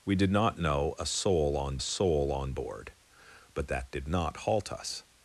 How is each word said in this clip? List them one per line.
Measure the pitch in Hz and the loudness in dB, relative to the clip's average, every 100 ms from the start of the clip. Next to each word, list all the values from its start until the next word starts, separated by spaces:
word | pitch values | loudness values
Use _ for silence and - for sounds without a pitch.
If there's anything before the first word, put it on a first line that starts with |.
We | - | 2
did | 95 98 | 4 4
not | 101 110 - | 4 2 2
know | 82 71 76 - | 0 2 0 -2
a | |
soul | 85 - 104 87 73 | -4 0 2 4 4
on | 71 69 67 | 0 -2 -4
soul | - - 95 76 71 | -4 0 2 4 2
on | 69 67 | 0 -2
board, | 65 60 50 - - _ - - - - | -4 -6 -10 -14 -20 _ -20 -20 -20 -10
but | - 67 | -8 -4
that | 67 64 | -4 -4
did | 69 69 | -8 -2
not | 87 80 - | -2 -2 -2
halt | - 107 - | -2 -2 -2
us. | - - - - _ | -10 -8 -10 -14 _